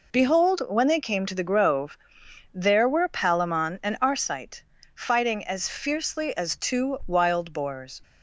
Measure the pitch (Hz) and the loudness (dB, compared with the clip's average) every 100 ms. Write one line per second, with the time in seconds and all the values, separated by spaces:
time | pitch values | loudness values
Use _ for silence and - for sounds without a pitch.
0 | _ 247 254 330 359 381 - 208 269 320 | _ 2 4 6 4 2 0 2 4 2
1 | - 196 190 185 175 202 185 139 147 - | 0 -2 -2 -4 0 2 4 2 -4 -14
2 | _ - - - - 185 190 208 247 302 | _ -20 -20 -20 -16 -2 2 4 4 2
3 | 359 - 190 175 175 165 160 185 208 214 | 0 0 2 2 2 0 -2 -4 -6 0
4 | 262 269 - 139 - - _ _ - - | 0 0 -4 -6 -10 -18 _ _ -20 -14
5 | - 240 240 214 - 190 - - 285 302 | 0 0 0 -4 -6 -6 -6 -6 -4 -2
6 | - - 311 - 170 - - 247 262 277 | -4 -4 -4 -4 -6 -4 -2 -2 -2 -4
7 | - 175 175 175 170 151 143 135 131 - | 0 2 2 0 -2 -6 -6 -6 -12 -18
8 | _ _ | _ _